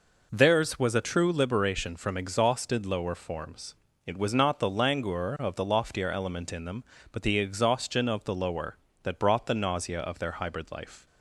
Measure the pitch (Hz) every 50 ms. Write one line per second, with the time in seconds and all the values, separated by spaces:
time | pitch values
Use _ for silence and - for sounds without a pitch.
0 | _ _ _ _ _ _ 110 104 131 160 170 160 156 - - - 131 117 110 113
1 | - - - 175 175 175 175 147 135 127 123 104 98 98 92 - - 87 85 -
2 | - 107 92 92 92 95 - - 113 117 127 123 - - 131 117 101 95 95 90
3 | 85 87 87 - - - 85 78 - - 82 - - - - _ _ _ _ _
4 | _ - 87 92 101 101 113 131 135 147 143 - 117 98 95 104 120 131 143 143
5 | 120 101 87 87 87 95 135 147 135 98 85 - 95 98 104 110 113 - - 104
6 | 95 90 82 98 95 92 87 87 90 - 90 85 82 87 92 120 - _ - -
7 | - - - 104 - 110 104 104 101 95 98 101 117 117 123 127 - - - 123
8 | 123 120 110 104 _ - 98 92 92 90 85 80 76 - - _ _ _ _ _
9 | _ 98 90 _ 101 101 107 123 - - 123 110 104 95 87 87 - - 87 85
10 | - - 82 - 85 85 - - 92 87 80 80 80 - - - 80 - - -
11 | - _ _ _